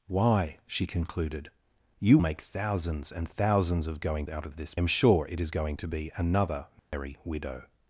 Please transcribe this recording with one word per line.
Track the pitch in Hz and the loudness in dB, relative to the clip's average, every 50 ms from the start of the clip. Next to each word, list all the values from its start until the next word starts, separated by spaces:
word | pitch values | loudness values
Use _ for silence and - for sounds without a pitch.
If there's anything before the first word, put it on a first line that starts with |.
| _ | _
"Why," | - 90 95 107 120 113 101 87 76 - - _ | -2 0 2 4 4 4 4 2 0 -6 -14 _
she | - - - 101 | -8 -4 -2 -2
concluded, | - - 85 82 - - 90 82 76 76 73 73 - _ _ _ _ _ _ _ _ _ _ | -2 0 -2 -2 -2 -2 -4 -4 -2 -4 -8 -10 -12 _ _ _ _ _ _ _ _ _ _
"you | 101 101 135 | 6 6 8
make | 156 87 80 78 - | 8 6 2 -2 -4
thousands | - - - 95 104 107 104 92 80 85 78 76 71 - | -10 -10 -8 -6 -4 -2 -2 -2 -2 -2 -4 -4 -6 -8
and | - 82 82 - | -6 -6 -6 -6
thousands | - - 101 107 104 101 90 85 87 85 78 | -2 -2 2 4 4 4 4 2 2 0 0
of | 80 78 76 | -2 -6 -4
going | - 82 78 78 73 78 | -4 -4 -4 -4 -4 -6
out | 78 76 - | -8 -8 -8
of | 76 71 | -10 -10
this | 80 76 - - | -10 -12 -6 -2
am | - 90 | 0 0
sure | 85 - - - 123 101 80 73 - | 0 2 4 6 6 6 6 4 -2
it | 85 82 | -4 -4
is | 87 78 | -4 -2
going | - 82 78 78 73 - | -2 -2 -2 -2 -4 -6
to | - 80 | -6 -6
be | 82 80 78 76 - | -6 -6 -6 -8 -4
another | - 87 85 87 101 98 82 78 69 67 - _ | -2 0 2 2 2 2 0 -2 -8 -8 -14 _
'Merry | - _ _ - 71 71 69 69 - _ | -20 _ _ -8 -6 -6 -8 -10 -10 _
Widow.'" | 85 78 76 73 69 65 62 - _ _ _ _ | -8 -6 -6 -6 -8 -10 -10 -14 _ _ _ _